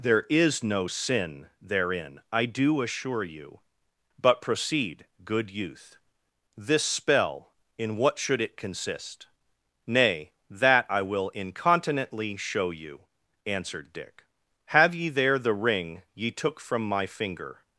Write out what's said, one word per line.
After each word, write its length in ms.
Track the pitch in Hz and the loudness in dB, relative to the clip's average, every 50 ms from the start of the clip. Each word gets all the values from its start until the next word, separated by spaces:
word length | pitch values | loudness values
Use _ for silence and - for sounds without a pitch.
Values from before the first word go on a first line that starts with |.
There 240 | 120 123 113 107 - - | 4 4 4 4 4 2
is 320 | 151 156 170 160 135 - - | 2 4 4 4 2 0 -2
no 240 | 107 104 98 92 | 0 0 0 0
sin 640 | 90 - - - - 131 110 90 80 71 69 71 - _ _ | -2 -4 -6 -2 0 0 0 -2 -4 -8 -14 -16 -20 _ _
therein, 640 | - 95 104 95 90 90 92 87 80 71 67 67 _ _ | -8 -2 0 0 0 0 -2 -4 -6 -10 -16 -20 _ _
I 140 | - 113 120 | -2 -2 -2
do 340 | 120 107 127 135 147 156 143 | -2 0 2 2 2 2 2
assure 420 | 123 110 - - - 131 127 113 | -2 -4 -6 -6 -6 -4 -4 -4
you. 380 | 101 85 78 78 71 71 - - _ _ _ _ _ _ _ _ _ _ _ - | -4 -6 -8 -14 -16 -16 -18 -20 _ _ _ _ _ _ _ _ _ _ _ 4
But 220 | - 127 120 - | 6 6 6 6
proceed, 640 | - - 113 - - - 156 151 120 90 71 - - _ _ _ 92 | 0 -4 -2 -2 -2 -2 -2 -2 -2 -4 -8 -14 -20 _ _ _ -6
good 240 | 87 107 113 110 95 | -2 -2 -2 -2 -2
youth. 480 | 95 104 98 78 65 - - - - _ _ _ _ _ _ _ _ _ _ _ _ | -6 -6 -6 -6 -8 -14 -20 -20 -20 _ _ _ _ _ _ _ _ _ _ _ _
This 260 | - 104 110 151 151 | -14 0 0 2 2
spell 720 | - - - - _ - 143 127 98 82 69 69 - _ _ _ _ _ _ | 2 -2 -4 -2 _ 4 4 4 4 2 -2 -8 -16 _ _ _ _ _ _
in 220 | - 113 110 110 104 | -6 -6 -4 -2 2
what 200 | 123 147 - - | 0 0 0 0
should 220 | - - 135 120 | -2 -2 0 0
it 160 | 113 - _ | 0 -4 _
consist?" 680 | - - 98 87 - - 104 82 71 - - - _ - _ _ _ _ _ _ _ _ _ _ _ _ | -10 -10 -8 -8 -6 -6 -6 -8 -8 -10 -14 -16 _ -20 _ _ _ _ _ _ _ _ _ _ _ _
"Nay, 460 | - 117 127 127 110 90 78 76 - _ _ _ _ | 0 4 4 4 4 2 -2 -8 -14 _ _ _ _
that 380 | 101 95 127 131 131 123 - | -4 2 4 6 6 6 4
I 140 | - 98 101 | 2 0 0
will 300 | 98 95 101 98 95 98 - | 0 0 0 -2 -2 -2 -4
incontinently 1000 | 104 98 92 92 - - 175 175 170 - 165 147 139 135 - - 110 110 104 101 | -6 -8 -8 -10 0 4 4 4 4 2 -2 -2 -2 -4 -4 -6 -6 -6 -6 -6
show 360 | 98 - - - 107 95 90 | -8 -8 -4 -2 -2 -2 -2
you," 340 | 85 78 80 76 71 69 _ _ _ _ _ _ _ _ _ | -4 -8 -12 -14 -14 -16 _ _ _ _ _ _ _ _ _
answered 460 | 104 101 95 87 - - 82 71 - - | -4 -4 -4 -4 -6 -10 -12 -12 -12 -14
Dick. 320 | 85 67 - _ - _ _ _ _ _ _ _ _ _ | -14 -14 -14 _ -20 _ _ _ _ _ _ _ _ _
"Have 280 | - - 151 160 175 170 | 4 6 6 6 6 4
ye 160 | 170 170 165 | -2 -4 -2
there 300 | 135 135 131 135 135 135 | 0 2 2 4 2 2
the 140 | 117 120 107 | 2 0 0
ring 500 | 101 107 120 110 95 87 82 80 85 - _ _ | 2 2 2 2 0 -2 -6 -10 -14 -18 _ _
ye 200 | 98 110 117 - | -6 -6 -6 -4
took 260 | - - 147 147 - | -2 -4 -4 -4 -4
from 240 | - - 131 117 110 | -6 -4 -2 -2 0
my 240 | 104 101 98 98 | -2 -2 -2 -2
finger? 540 | 95 - - 110 98 87 78 78 67 65 - _ _ _ | -4 -6 -6 -6 -6 -6 -8 -10 -14 -14 -18 _ _ _